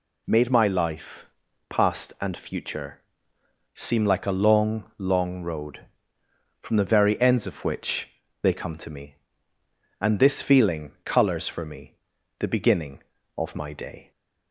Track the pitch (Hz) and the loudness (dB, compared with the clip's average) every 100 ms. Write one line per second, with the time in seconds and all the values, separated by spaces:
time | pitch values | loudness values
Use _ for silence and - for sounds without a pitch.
0 | _ _ - 113 120 127 107 92 82 80 | _ _ 0 2 4 4 4 2 -2 -4
1 | - - - _ _ _ _ - 98 - | -12 -16 -20 _ _ _ _ 2 2 2
2 | - - 98 87 - 90 - 80 71 - | -6 -4 -6 -6 -8 -8 -6 -8 -10 -14
3 | _ _ _ _ _ _ _ - - 117 | _ _ _ _ _ _ _ -2 0 2
4 | 107 95 101 95 107 107 107 110 - - | 2 0 -2 0 4 4 2 -4 -10 -8
5 | 95 92 90 90 85 80 76 - - _ | 0 0 0 -6 -6 -6 -8 -14 -20 _
6 | _ _ _ _ _ _ - 107 98 107 | _ _ _ _ _ _ -2 -2 2 4
7 | 104 107 127 123 98 - 82 - - - | 4 2 2 2 -2 -4 -6 -4 -2 -4
8 | - _ _ _ 98 90 87 82 - 73 | -6 _ _ _ -2 0 -6 -6 -8 -10
9 | 71 _ _ _ _ _ _ _ _ _ | -14 _ _ _ _ _ _ _ _ _
10 | 110 104 139 - - 135 104 78 76 _ | 0 4 4 4 4 4 4 0 -8 _
11 | - 127 101 85 - - 78 71 67 _ | -2 2 2 0 -4 -6 -10 -10 -14 _
12 | _ _ _ _ 98 110 117 95 76 69 | _ _ _ _ -4 2 2 2 -2 -12
13 | _ _ _ - 80 85 73 73 - - | _ _ _ -8 -6 -6 -10 -10 -12 -14
14 | - _ _ _ _ | -20 _ _ _ _